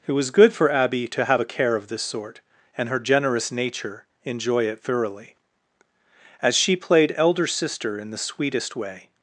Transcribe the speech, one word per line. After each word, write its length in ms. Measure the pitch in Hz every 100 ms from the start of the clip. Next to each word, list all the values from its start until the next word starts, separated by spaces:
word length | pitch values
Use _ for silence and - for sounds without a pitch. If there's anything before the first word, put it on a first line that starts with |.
| -
It 60 |
was 180 | 139 131
good 220 | 202 220
for 180 | - 151
Abby 360 | 143 127 127 120
to 160 | -
have 160 | 120 127
a 60 |
care 300 | 123 - 123
of 140 | 110 104
this 140 | 110
sort, 400 | - 117 107 - _ _ _ -
and 120 | 120
her 100 | 127
generous 520 | 113 139 139 120 -
nature 540 | 123 123 - 107 101 _ _
enjoy 400 | 143 120 113 120
it 160 | 110 110
thoroughly, 580 | - 123 110 101 113 _ _ _ _ _ _ _ _ _ - -
as 140 | 123 120
she 200 | - 185
played 380 | - 165 151 -
elder 300 | 165 180 165
sister 520 | - 156 - 113 104
in 120 | 107
the 80 | 107
sweetest 580 | - - 143 127 - 123
way. 320 | 98 95 _ _